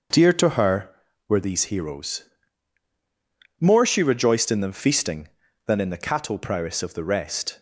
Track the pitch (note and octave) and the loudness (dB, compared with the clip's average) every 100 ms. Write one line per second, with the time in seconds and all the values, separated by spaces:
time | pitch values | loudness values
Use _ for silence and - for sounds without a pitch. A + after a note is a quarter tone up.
0 | _ - E3+ E3+ F3 B2+ G2+ F#2+ - _ | _ 4 6 6 2 2 2 0 -4 _
1 | _ _ _ G#2 F#2+ F2+ - G2 D#2 C#2+ | _ _ _ 0 0 -4 -4 -6 -6 -10
2 | D2 - _ _ _ _ _ _ _ _ | -10 -12 _ _ _ _ _ _ _ _
3 | _ _ _ _ _ _ E3+ A3 A#3+ - | _ _ _ _ _ _ 4 4 4 2
4 | D3+ A#2+ A#2+ A2+ - G#2+ F#2+ - C3+ C#3+ | 0 2 2 2 0 -2 -2 -2 0 0
5 | - D#2 D2 _ _ _ - G#2 F#2+ F2 | -4 -8 -12 _ _ _ -2 -2 -2 -6
6 | - D3+ - G2+ - F#2+ E2 - F2 - | -4 -6 -4 -8 -4 -6 -4 -6 -8 -8
7 | E2 G2+ D2+ - - - | -4 -4 -4 -10 -10 -12